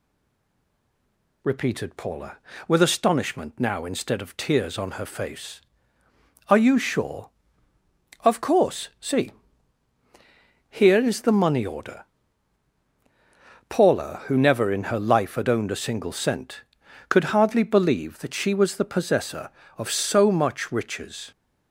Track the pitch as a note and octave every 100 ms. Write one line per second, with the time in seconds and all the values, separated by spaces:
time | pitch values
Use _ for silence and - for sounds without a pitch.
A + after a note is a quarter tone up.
0 | _ _ _ _ _ _ _ _ _ _
1 | _ _ _ _ C#3 C3 C3+ G#2+ G2 -
2 | G2+ D2+ C#2 - - - - E3 E3+ -
3 | G#3+ D#3 - - D#2 - A#2+ F#2+ F2 F#2
4 | - G#2+ G2+ - - C#3+ E2+ - F#2+ -
5 | G#2 - E2+ - - - _ _ _ _
6 | _ _ _ _ - G#3 A#3 C4+ - -
7 | C#2+ D#2+ - _ _ _ _ _ _ _
8 | _ - A3+ A3+ - F4+ - - - _
9 | - C4+ - - _ _ _ _ _ _
10 | _ - _ _ _ _ _ - G3 G3+
11 | B3+ - A#3+ G#3 F3 C#3 F#2+ D2 - -
12 | - _ _ _ _ _ _ _ _ _
13 | _ _ _ _ - - _ - G3 G#2+
14 | C#2+ - - C3+ C#3 B2 G#2 G2 G2 A2+
15 | G#2+ A#2 F#2+ - A2+ A#2 G2+ G2 - A2
16 | F2 - - F2+ - - _ _ _ -
17 | - F#3 E3+ G#3 G#3+ A#3 A3 G#3 F3 G2
18 | D#3 - C3+ - G3+ G3 F#3+ - - F#3
19 | - C3 - D#2 - _ - - A2+ -
20 | - G#3 G#3 F3+ C#3+ - - A#2 - -
21 | - - - _ _ _ _